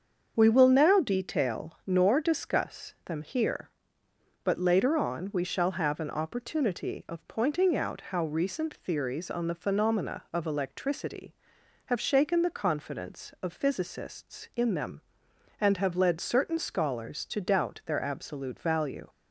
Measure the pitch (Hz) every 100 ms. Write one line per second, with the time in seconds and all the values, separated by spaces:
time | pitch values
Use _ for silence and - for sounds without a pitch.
0 | _ _ _ - 220 233 262 262 311 403
1 | 262 190 190 180 131 110 165 _ - 185
2 | 185 277 311 311 - 156 - - - _
3 | - 156 151 254 180 - - _ _ _
4 | _ _ _ _ - 165 180 180 247 311
5 | 139 127 196 190 175 - 180 170 156 151
6 | 151 - 160 247 - 320 240 175 135 87
7 | - 165 - - 262 285 370 220 101 -
8 | - 180 160 156 190 - 311 - - 151
9 | 127 139 - 170 170 170 202 202 220 226
10 | 120 - _ 170 156 147 135 - 269 285
11 | 156 - - _ _ _ _ _ _ 240
12 | - 269 294 339 339 - 190 151 - 127
13 | 90 - - - 175 - - - 175 -
14 | - - _ - - - 240 165 110 76
15 | _ _ _ _ _ _ 208 196 190 175
16 | 180 160 - 240 - 330 - - 156 120
17 | 117 151 - 208 180 190 131 - - 151
18 | 143 139 - 143 131 - 170 160 147 107
19 | - _ _